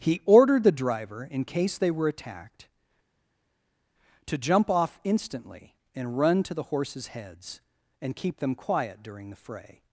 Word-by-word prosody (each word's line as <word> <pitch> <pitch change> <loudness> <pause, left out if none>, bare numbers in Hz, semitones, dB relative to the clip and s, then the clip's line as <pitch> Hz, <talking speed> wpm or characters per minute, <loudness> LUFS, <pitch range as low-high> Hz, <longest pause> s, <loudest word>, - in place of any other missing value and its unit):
He 165 +2 0
ordered 255 +4 +8
the 205 - +7
driver, 120 - -6
in 135 -1 -6
case 180 +6 -3
they 185 -3 +1
were 160 -1 -2
attacked, 115 - -10 1.6
to 155 - -4
jump 185 - +2
off 170 -3 0
instantly 200 - -6 0.2
and 125 -1 -8
run 170 +6 +3
to 175 - -9
the 155 -2 -9
horses' 140 -3 -5
heads, 95 -6 -15 0.4
and 130 0 -7
keep 180 -2 -6
them 135 -2 -3
quiet 110 -6 -5
during 100 -2 -15
the 100 - -16
fray. - - -17
140 Hz, 155 wpm, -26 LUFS, 120-180 Hz, 1.6 s, ordered